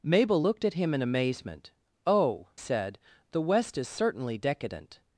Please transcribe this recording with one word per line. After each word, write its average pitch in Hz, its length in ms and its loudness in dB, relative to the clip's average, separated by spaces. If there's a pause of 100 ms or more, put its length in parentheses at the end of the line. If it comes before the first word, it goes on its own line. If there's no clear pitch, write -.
Mabel 185 400 4
looked 196 220 0
at 208 120 0
him 165 180 0
in 135 80 0
amazement. 123 720 -2 (340)
"Oh!" 165 480 2
said, 101 440 -4 (340)
"the 165 80 0
West 196 360 0
is 127 100 -4
certainly 123 520 -4
decadent. 101 640 -6 (160)